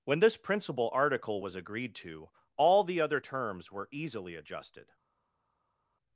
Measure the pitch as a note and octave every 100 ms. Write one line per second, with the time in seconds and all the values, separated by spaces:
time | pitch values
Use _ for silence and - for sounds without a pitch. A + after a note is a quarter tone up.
0 | - D3+ A3 - - G3+ - C3 A#2 B2+
1 | D3 B2+ - G#2 F#2+ F2 E2 A2 B2 -
2 | F2 D#2 D#2+ _ _ - D#3 G3 F3+ F3
3 | D3+ C#3+ - C3+ A#2 F#2 - G2 G2 C#3+
4 | D#3 A#2 F2+ E2 D2+ E2+ - - - _
5 | _ _ _ _ _ _ _ _ _ _
6 | _